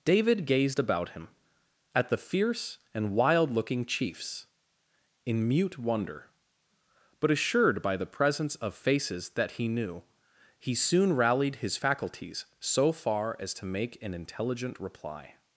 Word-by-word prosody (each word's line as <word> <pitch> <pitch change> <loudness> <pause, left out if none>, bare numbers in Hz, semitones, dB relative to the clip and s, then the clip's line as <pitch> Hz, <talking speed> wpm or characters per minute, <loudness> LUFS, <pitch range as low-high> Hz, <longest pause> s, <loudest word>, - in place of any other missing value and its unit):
David 205 +1 +4
gazed 135 +1 +3
about 85 -10 0
him, 80 +1 -14 0.7
at - - +2
the - - +2
fierce 230 +6 -1
and 105 -2 -3
wild 160 +5 +5
looking 120 +2 -1
chiefs, 120 - -4 0.8
in 115 -1 +1
mute 180 +9 +1
wonder; 115 -6 -4 0.9
but 155 - +3
assured 155 +10 +4
by 95 -1 +1
the - - -4
presence 145 +1 +1
of - - -6
faces 130 -10 0
that - - -1
he 120 - -3
knew, 115 -7 -3 0.6
he 125 - -4
soon 175 +8 +5
rallied 130 +3 +3
his 100 -8 -1
faculties - - -3 0.2
so 150 +5 +4
far 115 -9 -2
as 95 - -4
to 100 - -10
make 110 +6 -5
an 100 -4 -7
intelligent 115 +9 -6
reply. 75 -6 -11
125 Hz, 145 wpm, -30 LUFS, 105-150 Hz, 0.9 s, wild